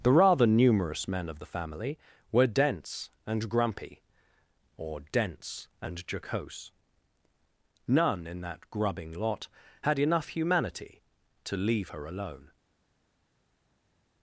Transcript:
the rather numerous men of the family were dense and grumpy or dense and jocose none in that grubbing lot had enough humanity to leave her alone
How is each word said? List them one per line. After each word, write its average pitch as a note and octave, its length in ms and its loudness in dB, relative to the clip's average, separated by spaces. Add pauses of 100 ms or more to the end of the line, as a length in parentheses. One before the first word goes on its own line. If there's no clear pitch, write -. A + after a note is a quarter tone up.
the B2+ 80 6
rather D#3 360 6
numerous A2 600 4
men F#2 220 -4
of D#2 80 -8
the - 80 -12
family E2+ 540 -6 (320)
were B2+ 160 6
dense A#2 600 0 (180)
and A2 200 -2
grumpy A#2 540 -2 (760)
or D#2 260 -8 (100)
dense - 560 -4 (140)
and F2 280 -8
jocose - 640 -8 (1160)
none A#2+ 380 2
in F2 160 -8
that E2+ 300 -10
grubbing F2+ 420 -2
lot G#2 340 -4 (360)
had D3 160 2
enough D#3 300 0
humanity D#3+ 720 -2 (420)
to - 140 -6
leave G2+ 320 -2
her D2+ 180 -10
alone D#2+ 460 -10 (1700)